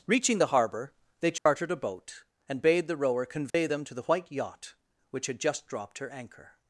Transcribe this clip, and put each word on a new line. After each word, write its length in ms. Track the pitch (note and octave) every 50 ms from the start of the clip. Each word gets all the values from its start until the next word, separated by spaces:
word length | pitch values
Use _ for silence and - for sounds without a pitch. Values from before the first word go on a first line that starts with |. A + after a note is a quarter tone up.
| _
Reaching 320 | - A3 C4 - - A#3
the 100 | F#3+ D#3+
Harbour, 460 | A#2+ C#3 C3 A2+ G2+ - G#2+ C3 D3 _ _ _ _ _ _
they 120 | - E3+
chartered 420 | E3 - _ D#3 C#3+ - E3+ D#3 F3
a 40 |
boat 460 | C#3+ A#2 G#2+ F#2+ F#2 _ - - - - _ _ _ _
and 140 | - C#3 B2+
bade 260 | - D#3+ E3 F3 E3
the 100 | D3+ E3+
rower 280 | C#3+ C#3 C3 B2 B2 B2+
convey 420 | - - D#3 D3 B2 - E3+ E3
them 180 | D#3 D3 D3 D3
to 80 | - C3
the 80 | B2 -
white 260 | - D#3+ F#3 F3 -
yacht 460 | D3 C3+ A#2+ F#2 - _ - - - _ _ _ _ _ _ _
which 180 | - C3 -
had 120 | - B2+ A2
just 280 | - D3+ C#3 - _
dropped 320 | _ C3+ A2 G2+ G2+ _ -
her 100 | C#3 A#2+
anchor. 480 | C#3 C3+ A#2+ G#2 - - - - _ _ _